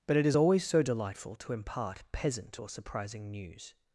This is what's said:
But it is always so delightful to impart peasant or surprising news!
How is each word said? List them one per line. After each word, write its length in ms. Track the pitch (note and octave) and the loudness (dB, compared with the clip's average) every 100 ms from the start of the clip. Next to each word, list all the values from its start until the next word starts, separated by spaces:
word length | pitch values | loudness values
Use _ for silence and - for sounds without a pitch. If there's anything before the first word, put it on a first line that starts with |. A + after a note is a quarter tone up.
| - | 4
But 100 | D3 | 4
it 80 | |
is 120 | D3 | 6
always 300 | C#3+ E3 F#3+ | 6 6 6
so 180 | - E3 | 4 2
delightful 520 | C3+ A#2 G2+ F#2+ - G#2+ | 4 0 -4 -6 -12 -12
to 160 | - | -8
impart 500 | A2+ G#2 C3 G#2 F#2+ - | -6 -6 -6 -6 -8 -10
peasant 480 | - D3+ A#2+ F#2+ - | -2 -2 -2 -10 -12
or 100 | G#2 | -12
surprising 640 | - - A2+ G2+ A2 G#2 | -12 -8 -6 -6 -8 -10
news! 460 | G#2 F2+ F#2 - _ _ | -8 -10 -14 -18 _ _